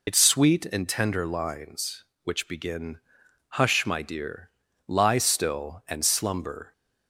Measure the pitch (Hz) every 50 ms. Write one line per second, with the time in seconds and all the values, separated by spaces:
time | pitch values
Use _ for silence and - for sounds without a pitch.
0 | _ 104 - - - - - 135 143 151 165 170 - 104 - 101 92 87 - -
1 | 110 107 98 92 85 82 85 85 82 82 73 73 73 - - - - - - -
2 | _ _ _ _ _ 87 85 - - _ 90 80 - 87 82 82 82 82 80 -
3 | _ _ _ _ _ _ _ _ _ _ - - 135 123 - - - 104 87 78
4 | 76 - 80 78 73 - 50 - - _ _ _ _ _ _ _ _ - 90 95
5 | 101 107 120 127 - - - - 92 80 71 73 71 73 82 90 _ - 82 76
6 | 73 - - - 110 101 95 90 78 - - - - - _ _ _ _ _ _
7 | _